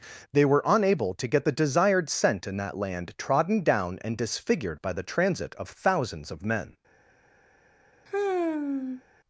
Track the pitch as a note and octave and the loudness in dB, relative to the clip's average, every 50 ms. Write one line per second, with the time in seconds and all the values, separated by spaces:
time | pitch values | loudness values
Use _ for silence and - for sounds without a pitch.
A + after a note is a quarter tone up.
0 | - - - - - _ - C#3+ D3 C#3 C#3 C#3+ - C#3+ F#3 A3+ G3+ F#3+ G3+ C#3+ | -20 -20 -20 -20 -18 _ 4 6 6 6 6 4 4 4 2 4 4 2 2 2
1 | A2 F#2 F#2+ - - A#2 B2+ C#3+ - D#3+ B2+ D3+ D#3 C#3+ B2+ E3+ F#3 G#3 F#3+ F#3 | 0 -4 -2 -4 -2 0 0 2 2 2 2 2 0 2 4 4 4 4 4 2
2 | E3 - - - - F3 A2+ F#2 - G#2 F#2+ G2+ G2+ F#2+ - F#2 G2+ F#2+ F2+ F2 | 0 -2 -2 2 2 2 2 0 -4 -4 -4 -4 -4 -4 -4 -4 -4 -4 -4 -6
3 | F2 F2 - - - - C3+ C#3+ E3 F3 A3 A3 D#3 D3 B2+ G#2 F#2 F2 F#2 - | -6 -8 -10 -12 -2 0 2 2 2 2 0 2 2 2 2 2 0 -2 -6 -6
4 | - A2 A#2 G#2+ A#2+ A2 - - - - A#3+ E3+ A2+ F2 D#2 D2+ - F#2+ F2+ - | -6 -6 -4 -2 -4 -4 -4 -8 -2 -2 0 0 0 -6 -6 -4 -6 -4 -4 -4
5 | - - - - F3+ G3 E3+ - E2+ C#2 - - F#2+ - - - - F#3+ F#3+ E3+ | -6 -4 -2 0 0 0 0 -2 -6 -10 -8 -10 -10 -12 -12 0 0 2 2 2
6 | B2 G2 - D#2 D2 - F#2 D#2 F#2 G#2+ A2+ G#2 C#2 B1+ - _ _ _ _ _ | -2 -4 -6 -10 -10 -10 -12 -8 -2 -2 -2 -2 -4 -8 -16 _ _ _ _ _
7 | _ _ _ _ _ _ _ _ _ _ _ _ _ _ _ _ _ _ _ _ | _ _ _ _ _ _ _ _ _ _ _ _ _ _ _ _ _ _ _ _
8 | _ - - G4+ G4+ G4 F#4+ F4+ E4+ E4 D#4 D4+ D4 C#4+ C#4 C4+ C4 C4 B3+ B3+ | _ -4 -2 0 0 2 2 0 0 0 -2 -2 -2 -2 -4 -4 -4 -6 -8 -10
9 | _ _ _ _ _ | _ _ _ _ _